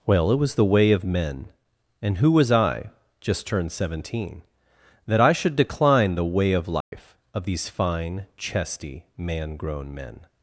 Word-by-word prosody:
Well, 100 -1 +4
it 125 - +4
was 140 -1 -1
the 110 - +4
way 105 +2 +5
of 100 -3 +3
men, 85 -7 -4 0.5
and 100 -2 -2
who 155 - +5
was 150 -6 +5
I, 115 -2 +2 0.3
just - - -3
turned 90 -5 -3
seventeen, 90 +2 -6 0.6
that 110 +1 +2
I 155 - +8
should 170 -1 -1
decline 135 - +4
the 85 0 -1
way 95 +3 +1
of 90 -3 -1
life 80 -4 -8 0.2
of - - -5
these 90 -3 -4
fine, 90 +2 -4
chesty, - - -6
man 80 -3 -6
grown 70 -2 -8
men? 70 -2 -14
95 Hz, 165 wpm, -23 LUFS, 85-110 Hz, 0.6 s, I